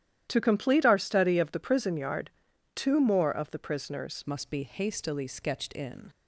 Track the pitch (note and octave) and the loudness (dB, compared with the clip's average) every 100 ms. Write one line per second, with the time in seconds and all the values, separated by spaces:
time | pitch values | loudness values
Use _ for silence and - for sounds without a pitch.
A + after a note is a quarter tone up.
0 | _ _ - A#3+ A3+ G#3 - C#4+ C4 G3 | _ _ -2 0 2 2 4 4 6 4
1 | - G3 F#3 F3 E3 - - C4 F#3+ D#3+ | 2 2 4 2 0 -4 0 0 0 -2
2 | C3+ D3 C#3+ _ _ _ _ - C4+ D4+ | -4 -6 -8 _ _ _ _ -4 0 2
3 | B3+ G3 D3+ - D3+ D3+ - D3 - C#3+ | 4 4 2 0 -4 -8 -6 -6 -4 -8
4 | C#3 - - C#3 - C#3+ B2 - G3+ - | -8 -10 -8 -8 -6 -6 -6 -4 -4 -4
5 | - C#3+ C3 - - C3 - - C3+ G1+ | -6 -4 -6 -6 -4 -4 -6 -8 -8 -10
6 | - _ | -18 _